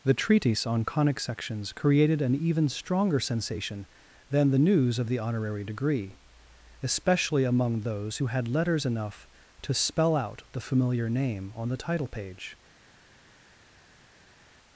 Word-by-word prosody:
The 135 -1 +4
"Treatise 130 - +3
on 115 -1 0
Conic 145 +2 +1
Sections" 110 -4 -5
created 150 +1 +4
an 130 -2 +2
even 160 +2 +1
stronger 180 +3 0
sensation 110 -4 -4 0.5
than 145 0 +4
the 135 - +3
news 140 - +4
of 125 - -1
the 125 +2 -2
honorary 110 -2 -4
degree, 110 -1 -3 0.6
especially 155 +1 +2
among 125 -3 +1
those 105 -1 -5
who 140 - -1
had 125 -1 -2
letters 160 +2 0
enough 110 -4 -5 0.3
to 135 - -3
spell 160 +5 +3
out 135 - -5
the 130 - -6
familiar 125 -3 0
name 115 -6 -3
on 115 0 -6
the 130 - -2
title 165 -3 -3
page. 95 -5 -11
125 Hz, 140 wpm, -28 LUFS, 115-145 Hz, 0.6 s, The